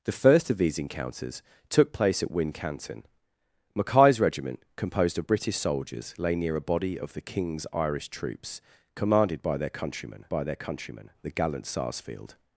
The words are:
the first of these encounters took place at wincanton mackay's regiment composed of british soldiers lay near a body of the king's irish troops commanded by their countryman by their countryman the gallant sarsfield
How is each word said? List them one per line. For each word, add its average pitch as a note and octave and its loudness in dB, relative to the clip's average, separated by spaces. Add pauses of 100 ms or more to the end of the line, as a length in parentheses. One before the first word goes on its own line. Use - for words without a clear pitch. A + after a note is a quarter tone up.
the G#2+ 0
first C#3 6
of A2 0
these E2 2
encounters B1+ -8 (260)
took - 4
place G2 2
at - -4
wincanton D2+ -6 (720)
mackay's B2 8
regiment C#2+ 0 (120)
composed F2+ 0
of D#2 -6
british - 0
soldiers C2+ -4
lay F2 0
near E2 0
a D2+ -2
body F2 -2
of - -10
the D2+ -8
king's E2 -6
irish D#2 -2
troops - -10 (340)
commanded G#2 2
by D2+ 0
their D2 -4
countryman A1+ -10
by D#2 -2
their C#2+ -4
countryman A1+ -10 (120)
the D#2+ -8
gallant D#2 -2
sarsfield A#1 -8 (220)